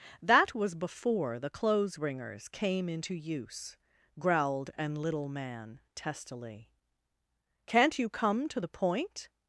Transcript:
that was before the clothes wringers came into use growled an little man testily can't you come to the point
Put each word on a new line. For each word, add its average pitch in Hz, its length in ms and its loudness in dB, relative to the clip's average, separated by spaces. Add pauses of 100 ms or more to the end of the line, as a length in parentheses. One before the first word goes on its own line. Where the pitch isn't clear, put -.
(200)
that 247 320 6
was 202 220 0
before 165 640 0
the 139 100 -4
clothes 208 480 2
wringers 131 500 -6
came 185 400 -2
into 165 260 -4
use 156 640 -6 (420)
growled 143 580 2
an 151 180 -2
little 151 340 -2
man 123 500 -8 (160)
testily 117 760 -10 (960)
can't 254 320 6
you 233 120 0
come 226 400 2
to 247 120 -2
the 170 80 -4
point - 600 -2 (180)